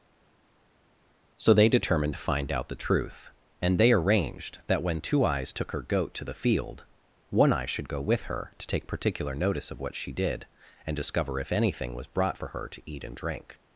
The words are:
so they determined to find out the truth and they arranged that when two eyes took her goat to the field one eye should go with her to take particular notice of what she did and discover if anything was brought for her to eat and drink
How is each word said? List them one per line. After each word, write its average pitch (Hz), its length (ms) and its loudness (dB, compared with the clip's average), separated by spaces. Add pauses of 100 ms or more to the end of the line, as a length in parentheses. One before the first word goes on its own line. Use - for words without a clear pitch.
(1400)
so - 160 6
they 104 160 8
determined 78 460 2
to - 160 -6
find 71 240 -2
out 62 160 -4
the 67 80 -8
truth - 540 -2 (300)
and 90 180 2
they 120 140 6
arranged 92 760 0
that 85 140 2
when 85 180 0
two 139 240 2
eyes 69 280 0
took - 200 -6
her 71 100 -4
goat 95 320 0
to - 100 -6
the 65 100 -8
field 71 520 0 (420)
one 127 240 6
eye 65 140 0
should 71 220 -4
go 71 120 -4
with 98 240 0
her - 340 -8
to - 100 -10
take - 180 -2
particular 80 480 -2
notice 82 380 0
of 65 80 -10
what 69 160 -6
she - 160 -8
did 69 340 -2 (400)
and 78 80 -2
discover 71 460 -2
if - 100 -8
anything 90 440 0
was 62 120 -8
brought 92 300 -2
for - 140 -8
her 55 200 -8
to - 160 -12
eat 73 200 -8
and 58 120 -10
drink - 420 -8 (180)